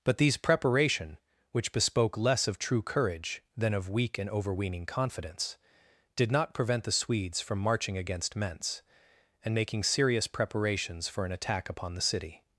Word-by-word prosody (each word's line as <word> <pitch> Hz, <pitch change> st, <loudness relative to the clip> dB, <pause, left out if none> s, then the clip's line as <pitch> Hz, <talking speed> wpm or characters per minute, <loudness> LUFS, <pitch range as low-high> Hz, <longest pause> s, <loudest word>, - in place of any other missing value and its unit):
But 130 Hz, -, +3 dB
these 145 Hz, -6 st, +5 dB
preparation, 135 Hz, -, +3 dB, 0.3 s
which -, -, -1 dB
bespoke 115 Hz, -2 st, +3 dB
less 125 Hz, +3 st, +4 dB
of 105 Hz, -3 st, -2 dB
true 120 Hz, +4 st, 0 dB
courage 85 Hz, -5 st, -2 dB
than 110 Hz, -1 st, +1 dB
of 95 Hz, -2 st, -3 dB
weak 115 Hz, +3 st, 0 dB
and 100 Hz, +1 st, -4 dB
overweening 100 Hz, -4 st, -3 dB
confidence, 130 Hz, +5 st, -3 dB, 0.6 s
did 120 Hz, -2 st, +2 dB
not 150 Hz, +4 st, +2 dB
prevent 120 Hz, -2 st, 0 dB
the 110 Hz, -, -4 dB
Swedes 95 Hz, -8 st, +1 dB
from 105 Hz, -, -4 dB
marching 105 Hz, -2 st, 0 dB
against 90 Hz, -1 st, -3 dB
Mentz, 100 Hz, -6 st, -3 dB, 0.6 s
and 110 Hz, -, -2 dB
making 110 Hz, -2 st, -1 dB
serious 120 Hz, -1 st, +4 dB
preparations 105 Hz, -7 st, -1 dB
for 95 Hz, +3 st, -4 dB
an 90 Hz, -, -5 dB
attack 95 Hz, +1 st, -3 dB
upon 90 Hz, -1 st, -8 dB
the 90 Hz, -, -7 dB
city. -, -, -1 dB
105 Hz, 160 wpm, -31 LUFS, 95-120 Hz, 0.6 s, these